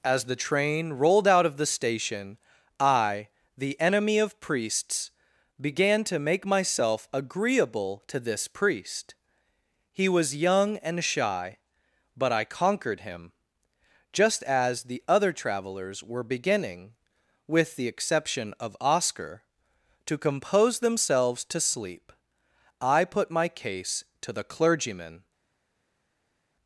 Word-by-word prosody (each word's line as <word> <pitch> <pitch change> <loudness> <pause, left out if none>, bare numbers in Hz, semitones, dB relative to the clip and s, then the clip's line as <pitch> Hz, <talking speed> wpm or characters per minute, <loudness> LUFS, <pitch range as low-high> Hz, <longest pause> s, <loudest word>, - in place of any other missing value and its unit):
As 130 0 +1
the 125 0 -3
train 150 +4 -1
rolled 175 +10 +5
out 180 -3 +8
of 155 -4 -1
the 150 - 0
station, 110 -6 -2 0.4
I, 105 -7 +3 0.3
the 135 +3 -5
enemy 205 +6 +3
of 215 0 0
priests, 115 - -2 0.5
began 195 +9 +2
to 175 -5 -1
make 170 +6 -1
myself 145 - +1
agreeable 135 - -1
to 140 - -5
this 115 -4 -3
priest. 205 0 -3 0.8
He 190 -1 +1
was 170 -6 +2
young 195 +6 +3
and 170 0 -5
shy 90 - -1 0.6
but 130 -2 +1
I 110 -1 +1
conquered 190 - -1
him. 85 -1 -14 0.8
Just 215 +3 +4
as 125 -2 0
the 125 0 -10
other 205 -2 +5
travelers 95 - -7
were 120 +2 -7
beginning 120 - -2 0.5
(with 165 +1 +2
the 125 -4 -3
exception 150 - -2
of - - -9
Oscar) - - 0 0.6
to 155 - -2
compose 195 - +2
themselves 130 - +2
to 170 - -4
sleep, 105 - -2 0.7
I - - +4
put 200 0 -2
my 165 +1 +1
case 95 - -5 0.2
to - - -8
the - - -6
clergyman. 110 - -1
145 Hz, 120 wpm, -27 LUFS, 115-185 Hz, 0.8 s, out